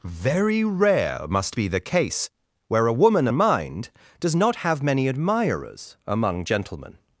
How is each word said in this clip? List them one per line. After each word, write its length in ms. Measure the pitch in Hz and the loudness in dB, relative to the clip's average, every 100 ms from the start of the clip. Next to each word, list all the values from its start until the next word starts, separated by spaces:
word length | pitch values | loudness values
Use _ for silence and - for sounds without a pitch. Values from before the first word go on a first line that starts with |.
Very 600 | 92 85 107 170 214 220 | -10 -4 -2 0 0 0
rare 640 | 220 185 208 170 80 64 76 | 0 2 4 4 2 -4 -2
must 280 | 98 - | -2 -2
be 140 | - 101 | -2 0
the 120 | 92 | -2
case 500 | - 180 131 - - _ _ _ _ | 0 0 0 -4 -8 _ _ _ _
where 180 | 113 117 | 2 2
a 80 | |
woman 340 | 117 214 202 123 | 4 4 6 2
mind 580 | 127 214 127 71 101 - _ - _ | 2 2 2 -2 -10 -12 _ -20 _
does 140 | 170 | -2
not 220 | 165 220 226 | 2 0 0
have 260 | 175 156 | -2 0
many 260 | 143 135 131 | 0 0 0
admirers 880 | 131 170 226 202 85 58 50 - - - | 0 -2 0 -2 -4 -6 -14 -20 -16 -6
among 380 | 107 110 90 | -2 0 -2
gentlemen. 540 | 87 104 - 80 65 - _ _ | -2 -2 -2 -12 -14 -20 _ _